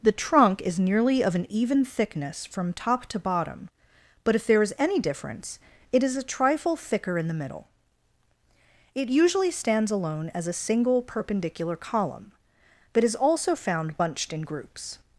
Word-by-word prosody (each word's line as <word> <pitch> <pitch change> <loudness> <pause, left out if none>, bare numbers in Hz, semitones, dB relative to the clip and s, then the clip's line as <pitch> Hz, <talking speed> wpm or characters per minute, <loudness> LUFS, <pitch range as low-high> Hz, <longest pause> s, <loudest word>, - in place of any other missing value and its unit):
The 215 - +7
trunk 230 - +5
is 185 -1 -2
nearly 225 +7 +3
of 190 -2 +1
an 180 - -1
even 245 +6 +2
thickness 210 - -4
from 180 -2 -4
top 245 +6 -1
to 215 - -5
bottom 175 -3 -3 0.5
but, 225 -1 +3
if 225 - -1
there 220 -2 +6
is 210 - +1
any 305 +7 +2
difference, - - -6 0.3
it 255 +1 +4
is 265 -1 +1
a 270 - -3
trifle 285 +6 +1
thicker 200 - -3
in 165 -1 -2
the 165 - -3
middle. 145 -4 -8 1.3
It 270 -1 -3
usually 350 +7 +4
stands 220 -10 0
alone 160 -6 -3
as 175 -1 -4
a 175 - -3
single 240 +7 +2
perpendicular 175 -8 -4
column, - - -4 0.6
but 230 - +4
is 235 0 +3
also 320 +6 +2
found 160 - -3
bunched 165 -2 -2
in 155 0 -5
groups. 150 -4 -10
220 Hz, 165 wpm, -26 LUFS, 175-260 Hz, 1.3 s, The